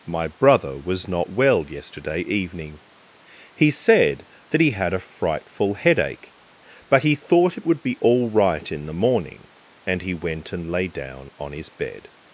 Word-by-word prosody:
My 80 -1 -3
brother 95 - +3
was 90 +7 -4
not 90 -2 -2
well 130 - +3
yesterday - - -7
evening. 85 -6 -5 0.7
He 150 -1 +5
said 225 - +3 0.2
that 155 - +2
he 155 -3 +5
had 95 -6 -2
a 95 - -1
frightful 100 +2 -3
headache, 170 +8 0 0.5
but 135 -1 +5
he 150 -1 +4
thought 175 +4 +3
it - - -11
would 165 -3 +1
be 125 - -2
all 120 0 +4
right 95 -8 +1
in 75 - -7
the 80 - -9
morning, 85 - -1 0.4
and 90 -1 -1
he 90 0 -4
went 80 -2 -6
and 85 -1 -7
lay 90 +1 -1
down 65 -4 -11
on 70 -1 -9
his 75 +2 -9
bed. - - -9
95 Hz, 170 wpm, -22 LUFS, 80-135 Hz, 0.7 s, He